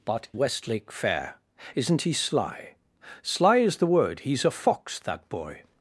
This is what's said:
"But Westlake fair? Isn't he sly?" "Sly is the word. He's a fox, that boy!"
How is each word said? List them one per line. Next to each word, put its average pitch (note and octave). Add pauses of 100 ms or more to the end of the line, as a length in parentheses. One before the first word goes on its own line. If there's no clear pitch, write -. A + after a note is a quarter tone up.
"But A2
Westlake A#2
fair? D2+ (380)
Isn't D3+
he E3+
sly?" - (480)
"Sly G#3+
is A3+
the F3
word. C#3+
He's C#3
a -
fox, -
that -
boy!" D#2 (180)